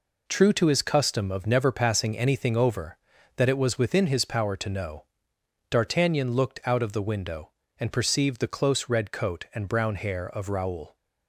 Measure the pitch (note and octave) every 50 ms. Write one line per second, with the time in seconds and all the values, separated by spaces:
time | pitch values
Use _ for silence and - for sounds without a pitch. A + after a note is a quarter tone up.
0 | _ _ _ _ _ _ - - F#3+ G#3 G#3 - F3+ D#3 C#3+ - - - - D3+
1 | - - - A#2 G2+ F#2+ F#2 F#2+ F#2 A2 A#2+ C3 C3 C#3 - - A#2+ A#2 G#2+ -
2 | - G#2+ G#2+ G#2+ A#2+ C3+ C#3 - - B2 A2 A2+ B2 B2+ G#2+ G2 D#2+ D#2 - _
3 | _ _ _ _ _ _ _ - B2 B2+ C3+ C#3 C3 B2+ - - B2 - - F#3+
4 | G3 D3 C3+ B2 - - - A#2 A2 G#2 G2 - - G#2 F#2+ G2 F#2 D#2+ D2+ D2+
5 | _ _ _ _ _ _ _ _ _ _ _ _ _ _ - A#2+ A2+ - - E3+
6 | F3 F3 E3 C#3+ C3 B2 A#2+ B2+ C3 - _ - - B2+ B2 B2 A#2 G#2+ G#2 A2+
7 | G2 G#2 G#2+ G2+ F#2 E2+ E2 D#2 D#2 _ _ _ _ _ _ _ B2 A2 - B2
8 | G#2+ - - D3+ C#3+ C#3 B2 - B2+ - - - D3 C#3 C#3 - - - A#2+ A2+
9 | G#2+ - - - A#2+ G2 F2 - - _ - A#2 G#2 F#2+ A#2+ A2+ A2+ A2 G#2 F#2
10 | - G#2 F#2 F2+ F2+ - - G#2+ G2 G2 G2+ F#2+ F#2 F#2+ F2+ E2 D2 - _ _
11 | _ _ _ _ _